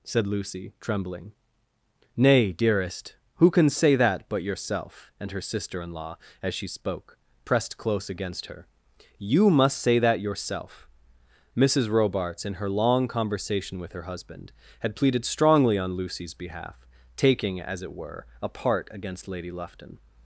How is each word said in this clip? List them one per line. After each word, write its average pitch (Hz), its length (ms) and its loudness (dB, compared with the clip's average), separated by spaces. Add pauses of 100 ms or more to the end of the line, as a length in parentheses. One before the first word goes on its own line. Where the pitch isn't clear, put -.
said 113 220 0
Lucy, 101 560 -6
trembling. 92 520 -6 (840)
"Nay, 123 340 6
dearest; 101 640 0 (200)
who 170 160 8
can 165 180 6
say 143 260 4
that 113 340 2
but 98 120 -4
yourself?" 92 800 -6
and 101 120 -8
her 95 100 -6
sister - 380 -6
in 85 140 -8
law, 80 240 -10 (240)
as 95 140 -2
she 95 120 -8
spoke, - 520 -8 (260)
pressed - 320 -2
close 104 320 -4
against 90 380 -8
her. 87 200 -16 (520)
"You 160 320 4
must 139 260 4
say 120 220 4
that 113 220 4
yourself." - 680 -8 (640)
Missus 131 340 2
Robarts 98 580 0
in 98 100 -6
her 98 140 -4
long 120 380 2
conversation 101 720 -4
with 85 120 -10
her 87 120 -12
husband 87 480 -12 (280)
had 107 160 -4
pleaded 127 300 2
strongly 147 520 4
on 92 180 -2
Lucy's 90 380 -8
behalf, 82 540 -14 (280)
taking, 110 440 2
as 90 240 -8
it 80 100 -10
were, 82 320 -12 (160)
a 110 80 -4
part 110 420 -2
against 95 360 -10
Lady 90 240 -8
Lufton. 87 480 -12 (260)